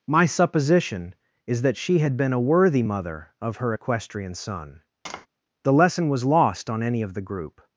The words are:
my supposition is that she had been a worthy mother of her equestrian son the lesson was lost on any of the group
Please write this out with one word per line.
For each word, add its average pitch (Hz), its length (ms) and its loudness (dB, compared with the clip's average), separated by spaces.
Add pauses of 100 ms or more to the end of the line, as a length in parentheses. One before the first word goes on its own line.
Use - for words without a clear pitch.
my 160 180 4
supposition 151 880 0 (320)
is 120 160 -2
that 131 140 2
she 180 220 0
had 147 160 0
been 131 180 0
a 127 60 0
worthy 147 440 4
mother 87 600 -4
of 110 160 -6
her 123 160 -2
equestrian 104 640 -6
son 80 460 -10 (800)
the 139 100 2
lesson 165 380 4
was 127 140 -2
lost 135 440 2
on 113 140 -4
any 120 180 0
of 98 140 -4
the 101 80 -6
group 90 400 -10 (140)